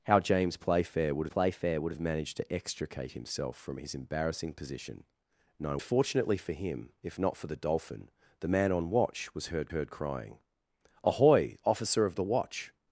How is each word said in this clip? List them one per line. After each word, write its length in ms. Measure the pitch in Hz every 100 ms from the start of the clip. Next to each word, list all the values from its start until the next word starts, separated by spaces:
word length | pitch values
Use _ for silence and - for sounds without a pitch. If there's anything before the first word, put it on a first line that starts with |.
How 140 | - 104
James 380 | - 95 90 -
Playfair 560 | - 87 85 85 78
would 140 | 71 78
Playfair 520 | 95 92 - 90 78
would 140 | 82
have 80 | 76
managed 380 | 82 78 76 -
to 160 | -
extricate 580 | 87 - - 78 - 65
himself 440 | - 58 - 67 -
from 220 | - 65
his 160 | 71
embarrassing 600 | 69 64 78 80 80 82
position 500 | - 69 65 - 50 - _ _ _ _ _
no 180 | 76 71
fortunately 560 | - 123 139 - - 98
for 160 | -
him, 400 | 78 95 64 57 _
if 160 | 87 -
not 180 | 92 -
for 100 | 80
the 100 | -
Dolphin, 540 | 78 80 - 52 50 _ _ _
the 80 | 82
man 240 | 95 98
on 180 | 90 85
watch 440 | 117 - - -
was 140 | - -
heard 220 | 82 73
heard 220 | 82 67
crying: 480 | - 73 67 53 - _ _ _ _ _ _
"Ahoy, 520 | - - 143 127 64 -
officer 400 | - 110 110 -
of 100 | 101
the 80 | 87
watch!" 500 | 95 120 - - - _ _